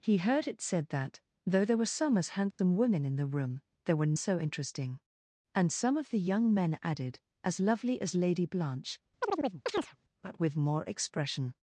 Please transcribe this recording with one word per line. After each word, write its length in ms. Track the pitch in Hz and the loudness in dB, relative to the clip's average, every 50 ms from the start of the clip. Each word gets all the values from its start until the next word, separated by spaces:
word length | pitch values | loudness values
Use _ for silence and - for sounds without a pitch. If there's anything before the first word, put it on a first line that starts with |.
He 160 | - - 208 | 4 4 4
heard 300 | 185 170 220 262 302 311 | 4 4 2 2 2 0
it 140 | - - - | -2 -8 -8
said 280 | - - 190 175 147 - | -4 -2 -2 -2 -2 -2
that, 320 | - 139 135 - - - _ _ _ _ _ | -4 -4 -4 -4 -8 -14 _ _ _ _ _
though 180 | 190 180 190 202 | 2 2 2 4
there 140 | 208 233 | 4 2
were 220 | 226 226 - - - | 2 2 -2 0 0
some 180 | 320 302 247 | 2 4 4
as 120 | 190 165 - | 4 2 0
handsome 460 | - 196 202 202 - - 190 180 180 | -2 -2 -2 -2 0 2 2 2 4
women 300 | 190 247 247 208 156 139 | 4 4 2 2 2 0
in 120 | 135 135 | 0 0
the 100 | 139 143 | -2 -2
room, 340 | 139 139 143 135 127 127 135 _ _ _ _ _ | -2 -2 -2 -2 -2 -4 -8 _ _ _ _ _
there 100 | - 165 | 0 2
were 220 | 151 156 151 151 | 2 4 2 2
so 240 | - - - 185 - | 0 0 -2 -2 0
interesting; 640 | 160 147 - - 143 - - - 135 127 131 131 _ _ _ _ _ _ _ _ _ _ _ | -2 -4 -4 -6 -8 -8 -6 -6 -6 -6 -8 -10 _ _ _ _ _ _ _ _ _ _ _
and 160 | 202 180 165 | 2 2 2
some 240 | - - - 247 277 | 2 0 0 0 0
of 140 | 311 285 - | 0 -2 -2
the 100 | - 214 | -2 -2
young 340 | 175 185 190 214 233 226 208 | 0 0 2 2 4 4 4
men 240 | 196 180 160 156 - - | 4 2 0 0 -2 -2
added, 340 | 170 156 135 131 127 127 - _ _ _ _ | -4 -4 -2 -4 -8 -8 -12 _ _ _ _
"As 160 | - 185 165 - | -6 -4 -2 0
lovely 420 | 190 208 233 214 - 240 254 - | 2 2 0 0 0 -4 -2 -2
as 140 | - 175 - | -4 -2 0
Lady 320 | 180 180 180 175 180 175 | 0 2 2 2 0 0
Blanche, 540 | 160 - 180 165 139 131 131 - - - - _ _ _ _ - 403 392 330 294 240 185 139 _ 494 - 392 - - - _ _ _ _ _ | -2 -2 -2 -2 -2 -4 -6 -8 -10 -12 -14 _ _ _ _ -2 -2 0 0 -2 -4 -4 -6 _ -2 -2 -2 -4 -4 -12 _ _ _ _ _
but 200 | - 185 - - | -14 -14 -4 -2
with 160 | 170 156 143 | -2 0 0
more 280 | 160 147 147 151 156 - | 0 0 0 0 -2 -2
expression." 680 | 92 - - - - - 160 147 139 - - 131 127 - _ _ _ _ | -6 -6 -6 -8 -6 -4 -4 -4 -4 -4 -4 -6 -6 -8 _ _ _ _